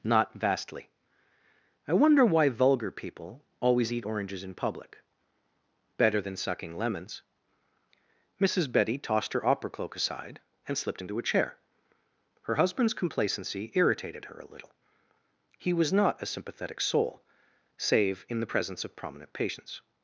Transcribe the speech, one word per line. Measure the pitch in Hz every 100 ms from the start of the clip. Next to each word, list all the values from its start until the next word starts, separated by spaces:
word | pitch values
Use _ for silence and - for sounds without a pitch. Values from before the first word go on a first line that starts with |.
"Not | 110 113 110
vastly. | 101 104 92 - 76 - _ _ _ _ _ _ _ _ _ -
I |
wonder | 180 302 294
why | 233 160 147
vulgar | 117 131 131 110
people | - 90 - 85 131 _ _
always | 123 123 113
eat | 120 110
oranges | 107 98 95 95
in |
public?" | 92 117 82 - - _ _ _ _ _ _ _ _ _ -
"Better | 110 104
than | 95 95
sucking | - 90 85 85
lemons." | 117 90 92 - _ _ _ _ _ _ _ _ _ _ _ _
Missus | 190 190 139
Betty | 117 104 135
tossed | - 107 -
her | 127 117
opera | 139 101
cloak | - 90 90
aside | - 67 76 151 _ _ -
and | 139
slipped | - -
into | 92 107
a |
chair. | 117 196 - - _ _ _ _ _ _ _ _
Her | -
husband's | 113 180 - 226
complacency | - 151 - 104 - 92 98 113
irritated | 185 165 104 87 76
her | - 76
a | 76
little. | 78 - _ _ _ _ _ _ _ _ _
He | 180
was | 170 151
not | 190 190 -
a | -
sympathetic | - - - 90 -
soul, | - 156 82 - _ _ _ _ _ _
save | - 117 98 95 -
in | 117
the |
presence | 113 107 92 90
of | 95 -
prominent | 80 71 73
patients. | - 110 - - - _ _